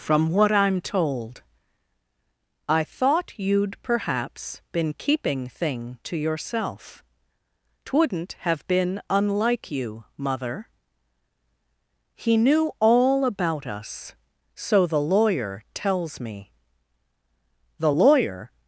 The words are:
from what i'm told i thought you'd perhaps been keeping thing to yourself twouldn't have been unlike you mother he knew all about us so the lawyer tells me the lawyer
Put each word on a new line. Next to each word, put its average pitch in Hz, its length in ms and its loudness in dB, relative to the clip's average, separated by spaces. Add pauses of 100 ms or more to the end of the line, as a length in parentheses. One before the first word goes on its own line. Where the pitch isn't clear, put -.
from 160 300 2
what 202 200 4
i'm 196 300 2
told 135 600 -2 (1200)
i 156 160 2
thought 285 540 -2
you'd 202 460 0
perhaps - 880 -4
been 160 220 0
keeping 143 540 -2
thing 123 580 -6
to 170 120 -6
yourself 156 880 -6 (800)
twouldn't 233 540 0
have 165 280 -4
been 185 320 0 (120)
unlike 208 580 0
you 113 360 -6 (120)
mother 135 520 -4 (1500)
he 226 200 0
knew 302 440 2
all 254 460 4
about 170 420 -2
us - 480 -10 (400)
so 190 320 2
the 156 120 0
lawyer 147 680 0 (100)
tells 185 440 -4
me 104 320 -10 (1300)
the 156 140 2
lawyer 147 640 2 (140)